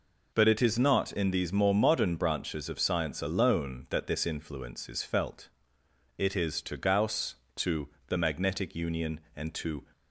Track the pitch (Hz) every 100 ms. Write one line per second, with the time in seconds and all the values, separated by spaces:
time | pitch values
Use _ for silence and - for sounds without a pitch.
0 | _ _ _ - 110 107 120 104 139 117
1 | - - 98 92 87 98 101 101 135 156
2 | 98 82 87 76 - 78 76 76 - 87
3 | 80 - 78 87 123 98 69 64 67 82
4 | - 80 85 73 - 69 62 - - 58
5 | - 107 78 - - _ _ _ _ _
6 | _ - 95 98 82 - - 71 95 98
7 | 107 - - - _ - 92 80 69 _
8 | _ 90 82 78 95 95 92 85 85 82
9 | 80 80 _ - 78 - 80 73 - _
10 | _